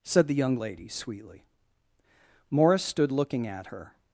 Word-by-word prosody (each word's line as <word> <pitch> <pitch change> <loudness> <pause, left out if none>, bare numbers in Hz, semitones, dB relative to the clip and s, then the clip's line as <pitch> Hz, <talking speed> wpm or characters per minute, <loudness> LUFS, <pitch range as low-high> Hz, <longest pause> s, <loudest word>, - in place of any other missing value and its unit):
said 175 -4 +4
the 145 - -1
young 130 -2 +1
lady, 100 -8 -9
sweetly. 110 -3 -11 1.1
Morris 165 +6 +5
stood 145 -7 0
looking 140 -3 -2
at 95 -3 -11
her. - - -15
135 Hz, 145 wpm, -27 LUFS, 110-150 Hz, 1.1 s, Morris